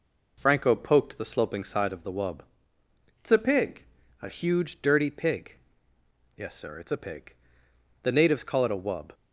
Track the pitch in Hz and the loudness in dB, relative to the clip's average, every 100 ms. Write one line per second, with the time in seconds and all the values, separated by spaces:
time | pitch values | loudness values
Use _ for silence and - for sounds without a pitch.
0 | _ _ _ _ 139 143 127 113 - 147 | _ _ _ _ 2 4 4 2 4 2
1 | - - 110 - 113 101 95 104 101 92 | 2 -10 -6 -2 -2 -2 -4 -2 -2 -4
2 | 90 95 95 78 - _ _ _ _ _ | -8 -4 -4 -6 -16 _ _ _ _ _
3 | _ _ - 220 226 277 139 - - _ | _ _ 2 2 4 2 0 -6 -20 _
4 | _ _ 98 - 175 175 175 - 143 147 | _ _ -14 -6 0 0 -2 -2 2 2
5 | 147 - 165 104 - - _ _ _ _ | 2 0 -2 -2 -8 -20 _ _ _ _
6 | _ _ _ - 98 - 78 76 - 143 | _ _ _ -12 -12 -10 -14 -14 -6 -6
7 | 95 73 - _ _ _ _ _ _ _ | -6 -12 -16 _ _ _ _ _ _ _
8 | 127 127 165 139 - 135 120 98 95 87 | 0 4 4 2 -2 0 0 -2 -4 -6
9 | 78 - _ | -10 -20 _